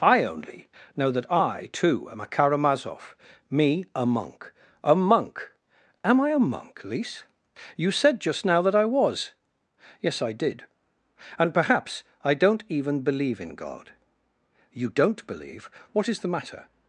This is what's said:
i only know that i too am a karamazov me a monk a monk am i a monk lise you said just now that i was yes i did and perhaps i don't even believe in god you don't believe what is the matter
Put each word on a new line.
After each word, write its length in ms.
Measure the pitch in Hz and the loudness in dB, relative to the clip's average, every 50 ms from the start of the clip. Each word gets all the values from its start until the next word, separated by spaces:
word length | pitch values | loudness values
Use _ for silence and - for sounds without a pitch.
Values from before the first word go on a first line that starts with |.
i 220 | 156 190 254 226 135 | 6 6 6 4 2
only 440 | 95 80 78 76 - - - - _ _ - - - _ | -2 -4 -8 -12 -14 -16 -20 -20 _ _ -20 -20 -12 _
know 140 | - 135 135 | -2 0 0
that 200 | 123 123 123 - | 0 -2 -2 0
i 380 | 175 165 160 131 101 87 90 - | 0 2 2 0 -2 -8 -12 -12
too 380 | - - - 175 135 92 - - | -4 0 2 2 2 0 -4 -10
am 100 | - 110 | -12 -12
a 60 | 104 | -12
karamazov 880 | - - - 147 143 147 143 147 143 139 131 - 98 78 - - - - _ - - - _ _ _ | -6 0 2 2 2 2 2 2 2 2 0 -4 -12 -12 -12 -16 -20 -20 _ -20 -20 -20 _ _ _
me 340 | 135 147 151 143 147 180 185 _ _ | 0 2 2 2 2 0 -4 _ _
a 120 | 135 123 | -2 0
monk 460 | 120 120 113 92 67 - _ - - _ _ _ _ _ _ - | 0 0 0 -4 -8 -14 _ -20 -20 _ _ _ _ _ _ 2
a 120 | 143 156 | 4 4
monk 560 | 185 185 190 226 202 117 110 _ - - - _ _ _ _ _ _ _ _ _ _ - | 4 6 4 4 2 2 -4 _ -14 -14 -14 _ _ _ _ _ _ _ _ _ _ 0
am 160 | 190 247 262 | 2 2 4
i 120 | 277 294 | 2 2
a 80 | 302 294 | 2 2
monk 440 | 233 143 101 69 - - _ - - | 2 0 -2 -6 -10 -16 _ -16 -10
lise 400 | 98 113 156 233 - - - - _ _ _ _ _ _ - - - - | -8 -6 -6 -6 -8 -12 -16 -20 _ _ _ _ _ _ -20 -20 -16 -6
you 140 | - 160 196 | -2 -2 -2
said 280 | 190 - - 294 285 - | 0 4 4 4 4 4
just 240 | - 165 143 - - | -2 -4 -4 0 2
now 200 | 190 170 170 180 | 2 2 4 4
that 100 | 190 190 | 4 4
i 120 | 208 214 | 4 2
was 480 | 220 247 285 233 147 98 - - - _ _ _ _ _ _ _ _ _ _ - - - _ | 2 2 2 2 2 0 -4 -10 -12 _ _ _ _ _ _ _ _ _ _ -20 -20 -14 _
yes 180 | - 170 - - | -4 -4 -2 -2
i 140 | 135 113 110 | -4 -6 -4
did 320 | 113 156 135 - - - _ _ _ _ _ _ _ _ _ _ _ - - - | -2 -4 -4 -4 -6 -18 _ _ _ _ _ _ _ _ _ _ _ -20 -20 -2
and 160 | - 170 170 - | -2 -2 0 2
perhaps 500 | 180 160 - 254 - - - - - - _ _ _ - | 0 2 2 2 0 0 -6 -14 -16 -16 _ _ _ -2
i 100 | 143 147 | -2 2
don't 300 | 143 180 196 220 214 - | 4 4 2 2 0 -4
even 340 | _ 160 147 135 143 143 143 | _ -4 -4 -2 -2 -4 0
believe 380 | 131 147 139 139 143 131 113 92 | 0 -2 -2 0 -2 -2 -2 -4
in 140 | 87 82 - | -8 -14 -12
god 380 | - 78 71 69 - - - - _ _ _ _ _ _ _ _ _ _ _ _ _ _ _ _ | -12 -12 -12 -12 -12 -16 -20 -20 _ _ _ _ _ _ _ _ _ _ _ _ _ _ _ _
you 160 | 120 123 | -6 -6
don't 400 | 113 - 139 143 202 220 - - | -2 2 2 2 2 2 -4 -8
believe 420 | - 98 78 71 71 69 - - - _ - - _ | -12 -12 -12 -12 -16 -16 -18 -20 -20 _ -20 -20 _
what 160 | _ 208 202 | _ 0 0
is 140 | - 214 - | 0 -4 -4
the 80 | - 180 | -4 -4
matter 400 | 175 151 - - - - - _ _ _ _ | -4 -4 -6 -10 -16 -18 -20 _ _ _ _